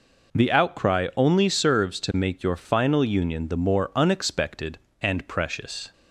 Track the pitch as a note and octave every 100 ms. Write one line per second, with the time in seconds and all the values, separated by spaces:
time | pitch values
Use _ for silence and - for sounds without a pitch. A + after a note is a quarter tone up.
0 | _ _ _ A2 A#2+ C#3 F3 - G#2 F#2
1 | F#2 - C3+ F#3 G3 - D#3 A#2+ F#2+ -
2 | - F#2+ F#2+ F2+ F#2+ F2 - A2+ C3 D3+
3 | B2+ G2+ F2 D#2+ D#2+ F2 F#2 G2 - C3
4 | E3 F#3+ - - D2 - D#2 D#2 _ _
5 | G#2 F#2 - - E2 - - - - _
6 | _